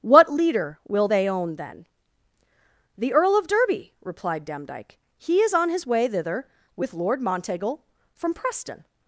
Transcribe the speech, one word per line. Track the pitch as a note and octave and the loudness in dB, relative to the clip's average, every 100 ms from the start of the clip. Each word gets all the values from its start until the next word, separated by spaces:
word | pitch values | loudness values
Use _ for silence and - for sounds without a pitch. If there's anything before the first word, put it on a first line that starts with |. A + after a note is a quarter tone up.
"What | G#3+ C#4+ - | 8 8 8
leader | D4 E4 A3+ D3+ D#3 - | 2 0 0 -4 -10 -4
will | G3+ | 0
they | G#3 G3+ G3 | 2 2 2
own | F#3+ E3+ D#3 | -2 -4 -6
then?" | D3 - - _ _ _ _ _ _ _ _ _ _ - | -12 -14 -20 _ _ _ _ _ _ _ _ _ _ -6
"The | B3 | 0
Earl | D4 F#4 G#4 | 2 4 2
of | F4+ | 2
Derby," | G#4 A#4+ C4+ - _ | 0 2 -2 -8 _
replied | F3+ F3 F3+ D#3+ | -14 -8 -6 -6
Demdike," | D3+ D3 C#3 B2 - _ _ _ | -8 -12 -10 -14 -16 _ _ _
he | - F4+ | 0 2
is | A4 | 4
on | F4 E4+ | 2 0
his | F4 B3+ | -2 0
way | A#3 A#3+ | 0 0
thither | G3 D#3+ G3+ - _ _ - | -2 -4 -6 -8 _ _ -8
with | B3+ | -8
Lord | E3 F3 C4 | -4 -2 -2
Monteagle | A3 F3+ F3 F3+ G3+ D4+ _ _ _ | -2 -4 -4 -4 -6 -6 _ _ _
from | _ E4+ | _ -6
Preston." | E4+ B4+ - - A#2 - _ | -4 -6 -6 -12 -16 -20 _